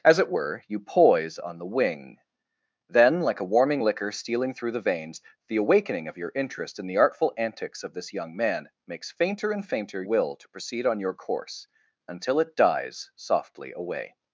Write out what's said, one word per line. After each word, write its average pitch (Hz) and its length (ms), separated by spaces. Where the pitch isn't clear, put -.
As 160 140
it 170 140
were, 143 360
you 104 120
poise 90 580
on 85 220
the 87 60
wing. 87 520
Then, 123 320
like 123 180
a 98 60
warming 127 380
liquor 104 300
stealing 120 420
through 117 180
the 117 80
veins, 85 420
the 110 100
awakening 107 500
of 78 100
your 87 160
interest 104 460
in 95 80
the 92 100
artful 147 400
antics 110 460
of - 100
this - 200
young 82 220
man 92 340
makes 85 240
fainter 202 400
and 202 160
fainter 101 360
will 95 340
to - 140
proceed 120 360
on 110 140
your 92 140
course, - 520
until 90 320
it 160 180
dies 71 600
softly 71 580
away. 76 400